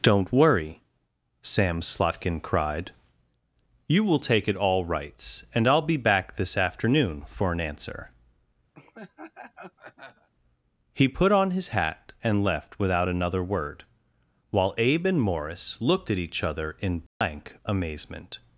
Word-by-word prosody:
"Don't 100 -5 +4
worry," 125 - +4 0.6
Sam 85 -5 +2
Slotkin 85 -2 0
cried, 75 +3 -2 0.9
"you 185 +8 +4
will 165 -8 +3
take 110 -4 +1
it 105 - +1
all 95 -2 +1
rights 75 -4 -5
and 115 +1 +3
I'll 150 +4 +6
be 160 0 0
back 95 -7 +2
this 95 -1 +1
afternoon 95 - +1
for 85 +4 -3
an 85 - -3
answer." 75 -5 -5 2.8
He 135 - +4
put 180 +9 +2
on 195 -2 +4
his 185 0 -1
hat 80 - -3
and 105 -3 +2
left 100 +1 -3
without 90 -2 +1
another 90 +1 -1
word, 90 -6 -5 0.7
while 95 -1 +2
Abe 145 +10 +3
and 185 -6 +2
Morris 85 -4 -2
looked 180 +9 +1
at 105 - 0
each 85 -3 -4
other 80 -1 -4
in 90 -4 -3
blank 85 -2 -6
amazement. 85 -8 -5
95 Hz, 130 wpm, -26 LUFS, 85-125 Hz, 2.8 s, I'll